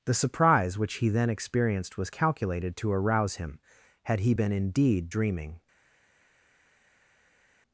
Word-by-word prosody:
The 125 - +1
surprise 125 - +4
which 110 - -2
he 115 - +1
then 120 +2 +1
experienced 110 -3 -2
was 95 -1 -4
calculated 95 - -2
to 110 -3 -2
arouse 105 +1 +1
him 80 -4 -10 0.4
had 110 -4 -1
he 120 +2 +3
been 110 -3 +1
indeed 95 -2 +1
dreaming. 85 -5 -4
105 Hz, 125 wpm, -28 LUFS, 90-115 Hz, 0.4 s, surprise